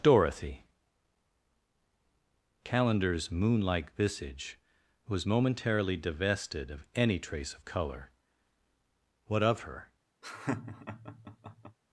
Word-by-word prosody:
"Dorothy!" - - +5 2.0
Calendar's 95 -9 +2
moon 105 +6 +3
like 90 -5 -1
visage 95 -10 -3 0.5
was 95 -3 -2
momentarily 110 -4 +2
divested 90 0 -2
of 75 +2 -13
any 115 -7 +4
trace 80 -5 -7
of - - -21
color. 70 +2 -5 1.1
"What 105 0 +1
of 115 0 +4
her?" - - -13
95 Hz, 80 wpm, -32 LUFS, 85-110 Hz, 2.0 s, Dorothy